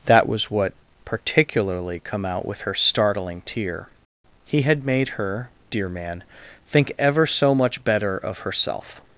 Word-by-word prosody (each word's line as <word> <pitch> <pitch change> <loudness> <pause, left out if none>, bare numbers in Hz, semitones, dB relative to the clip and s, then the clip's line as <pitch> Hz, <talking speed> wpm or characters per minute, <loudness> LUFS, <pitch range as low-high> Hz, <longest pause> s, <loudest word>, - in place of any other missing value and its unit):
That 115 -1 +7
was 110 0 -2
what 100 -3 0 0.3
particularly 90 - 0
come 105 -2 -6
out 90 -1 -5
with - - -8
her - - -4
startling 95 -4 +2
tear: 100 -7 -5 0.6
he 150 - +1
had 145 -1 +1
made 130 -1 +1
her, 105 +4 -6 0.2
dear 100 -5 -3
man, 85 0 -9 0.5
think 145 -2 +4
ever 140 +3 +4
so 140 -2 +5
much 125 -1 0
better 105 -4 0
of - - -7
herself. - - 0
105 Hz, 150 wpm, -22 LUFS, 95-135 Hz, 0.6 s, That